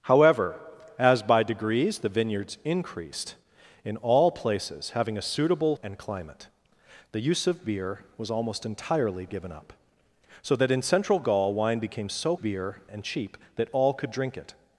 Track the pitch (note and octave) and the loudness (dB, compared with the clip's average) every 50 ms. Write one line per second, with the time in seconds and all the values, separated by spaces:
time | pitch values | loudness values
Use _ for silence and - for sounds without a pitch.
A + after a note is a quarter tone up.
0 | _ - C3 C#3 D3+ D#3+ D#3 A#2 F#2+ F2 - - - - - - - - - - | _ 6 8 8 10 8 8 6 0 -2 -4 -10 -16 -18 -20 -20 -20 -18 -4 4
1 | B2+ B2+ B2+ A#2+ G#2 G#2 A#2 A2+ A2 G#2+ A2+ G2+ A2 A2 A2 A#2+ D3 G#3+ G#3+ - | 4 6 6 4 4 4 4 4 6 2 -2 -2 -2 0 2 2 2 0 -2 -2
2 | - G#2+ G2 A2+ A2+ A2+ G#2+ G2+ G2+ - - - _ D3+ E3+ F#3 E3 - - - | -4 -2 0 0 0 0 -2 -4 -4 -8 -12 -8 _ -2 -2 -2 -4 -6 -10 -10
3 | E2 C#2+ C#2 - - - - _ _ _ _ _ - - - _ _ G#2+ G#2+ A2+ | -12 -10 -10 -10 -10 -10 -12 _ _ _ _ _ -20 -20 -20 _ _ -10 -8 -4
4 | - A#2+ A#2+ C#3 E3 F3 E3+ - - A#2 G#2 F#2+ - - - D2 - - - A#2 | 2 4 6 6 6 4 2 0 0 0 0 0 -2 -8 -10 -12 -12 -6 -2 -2
5 | A2+ A2+ G#2+ G#2 - - - - D3 E3 F3+ D3+ D#3+ D#3 D3+ C#3+ - G2+ G2 - | -2 -2 -2 -6 -6 -4 -2 0 2 0 2 2 2 -2 -2 -2 -6 -12 -12 -12
6 | - - G#2+ F#2+ E2 D#2 - _ - - _ _ _ _ _ _ _ _ - - | -10 -8 -8 -8 -8 -12 -16 _ -20 -20 _ _ _ _ _ _ _ _ -20 -20
7 | _ _ - A2 A#2 D3 F3+ - - F3+ F3 E3+ - - G#2 F#2+ F#2 F#2+ G2+ - | _ _ -6 -2 0 0 0 2 0 0 -2 0 -4 -4 -4 -2 -4 -6 -8 -8
8 | - - _ - A2+ G#2 A2+ A2+ A#2 A2+ G#2 - - A#2 G#2+ - - - E3 D#3 | -14 -20 _ -12 -6 -4 -4 -2 -2 -4 -6 -6 -8 -8 -10 -10 -4 -2 0 0
9 | B2+ G#2+ F#2 F#2 F#2 - G#2+ F#2+ F2 F2+ E2 D2+ - - - _ _ _ _ _ | 0 0 -2 -4 -8 -8 -8 -10 -8 -10 -14 -14 -16 -20 -20 _ _ _ _ _
10 | _ _ _ _ _ _ - - - - C#3 A#2 C3 B2+ C3 B2+ B2 - F3+ F#3+ | _ _ _ _ _ _ -20 -18 -2 -2 2 2 4 2 2 0 2 2 2 2
11 | G3+ - G#3 F3 - A#2+ G#2 G2 G2 G2 G2+ G#2 G#2+ A2+ A2+ A2+ A2 G#2 - A#2+ | 4 2 0 0 2 2 2 2 2 2 0 0 0 0 0 -2 -4 -6 -6 -8
12 | G#2 G2 - - - D#3+ F3 F3 A2 A2 G2 F#2+ F#2 G2 - - - - G#2 G#2 | -8 -8 -8 -4 -2 -2 -2 -2 -2 -4 -4 -2 -6 -6 -8 -10 -18 -14 -14 -10
13 | G2 - - D3+ G#2+ F#2+ - - - _ _ - A#2 - - C3+ C3 C3+ C3+ - | -10 -6 -6 -6 -6 -6 -10 -18 -20 _ _ -4 -4 -2 2 2 2 2 2 0
14 | - A#2+ A2+ C3 C3 C3 - F#2 - - - _ _ _ _ | -8 -6 -4 -4 -4 -4 -6 -10 -16 -16 -20 _ _ _ _